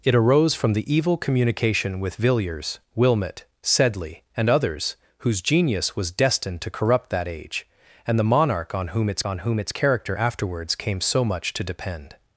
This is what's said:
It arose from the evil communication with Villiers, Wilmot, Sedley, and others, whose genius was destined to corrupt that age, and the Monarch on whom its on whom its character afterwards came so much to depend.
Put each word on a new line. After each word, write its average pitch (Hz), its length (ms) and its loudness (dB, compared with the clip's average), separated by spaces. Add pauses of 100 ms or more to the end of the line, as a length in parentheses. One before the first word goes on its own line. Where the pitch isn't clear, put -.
It 123 120 2
arose 139 400 6
from 113 180 2
the 107 180 0
evil 160 260 2
communication 117 800 0
with 95 160 -4
Villiers, 101 640 -2 (160)
Wilmot, 113 500 2 (160)
Sedley, 98 640 -2 (120)
and 113 140 0
others, 117 460 0 (240)
whose 107 220 -2
genius 143 540 0
was 90 160 -4
destined 101 500 -2
to - 100 -6
corrupt 120 400 0
that 87 160 -2
age, - 400 -10 (400)
and 117 100 2
the 113 60 4
Monarch 113 500 2
on 92 160 -4
whom 107 200 0
its 98 160 -4
on 98 160 -4
whom 113 200 -2
its 101 120 -6
character 120 480 -2
afterwards 90 580 -4
came 98 280 -4
so 131 220 0
much 95 300 -2
to 104 100 -4
depend. 87 520 -8 (220)